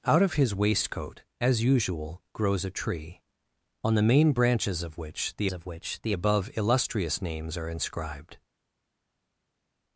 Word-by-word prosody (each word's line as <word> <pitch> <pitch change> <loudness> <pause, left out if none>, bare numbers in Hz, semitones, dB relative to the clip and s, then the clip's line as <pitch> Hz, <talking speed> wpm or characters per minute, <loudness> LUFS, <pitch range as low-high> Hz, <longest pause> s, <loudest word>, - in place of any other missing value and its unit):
Out 165 +5 +5
of 195 - +1
his 135 -8 +2
waistcoat, 105 +1 0 0.2
as 125 -2 +3
usual, 90 - 0
grows 100 -3 0
a 95 - -5
tree, 85 -1 -5 0.6
on 110 - +2
the 110 - +4
main 140 +8 +6
branches 120 - +2
of 85 -2 -8
which 80 -2 -4
the 105 - -1
of 90 -1 -9
which 85 -2 -7
the 110 - -2
above 105 +1 +1
illustrious 105 - +1
names 80 -2 -5
are 80 -1 -5
inscribed. 80 -2 -6
100 Hz, 145 wpm, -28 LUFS, 85-115 Hz, 0.6 s, main